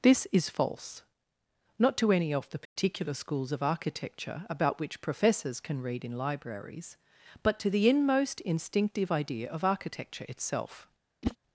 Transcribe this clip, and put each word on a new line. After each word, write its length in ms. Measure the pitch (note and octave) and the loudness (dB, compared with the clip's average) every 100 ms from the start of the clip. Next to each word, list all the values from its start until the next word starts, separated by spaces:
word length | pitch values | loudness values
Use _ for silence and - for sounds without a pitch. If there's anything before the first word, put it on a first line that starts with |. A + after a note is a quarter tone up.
This 240 | B3+ C4 - | 8 6 4
is 180 | F#3+ - | 2 2
false, 540 | - C#3 - - - _ _ _ _ _ _ _ - | 0 -2 -2 -14 -16 _ _ _ _ _ _ _ 2
not 180 | B3 - | 2 4
to 140 | A3 | 4
any 220 | F#3 D#3+ | 4 4
of 160 | C#3+ - | -2 -4
the 80 | - | -12
particular 560 | - - F#3+ - D3+ | -10 0 0 0 -6
schools 380 | C#3 - C#3+ C3 | -6 -4 -4 -2
of 100 | C#3+ | 0
architecture 840 | C#3+ E3 - - - - - A#2 F#3+ | 0 0 -4 -6 -10 -8 -10 -8 -8
about 300 | C#3+ D3+ - | 0 0 0
which 220 | D3+ - | -6 -6
professors 580 | - C#3+ G#3 - C#3 A#2+ | -6 2 2 4 -4 -8
can 200 | - C#3 | -6 -4
read 240 | B2 B2 | -2 -4
in 140 | A#2+ A#2+ | -6 -4
libraries, 800 | C#3 C#3+ A#2 G#2 A2 - - - _ _ - - | -4 -4 -6 -10 -10 -12 -14 -20 _ _ -20 -2
but 160 | G#3+ G#3+ | 0 0
to 100 | G#3 | 0
the 180 | G3+ A3 | 4 6
inmost 540 | C#4+ C#4+ C4+ C#4 - | 6 4 2 0 -4
instinctive 680 | - D#3+ - G#3 G#3 - F#3 | -2 -2 0 0 0 0 0
idea 360 | D#3 D3 A#2 A#2+ | 0 0 -4 -4
of 120 | D#3 | -2
architecture 600 | F#3 F#3+ - - - - - | 0 0 -4 -8 -10 -12 -12
itself. 600 | - - C3 A2+ - - _ _ _ - - _ | -10 -4 -4 -4 -12 -20 _ _ _ -6 -6 _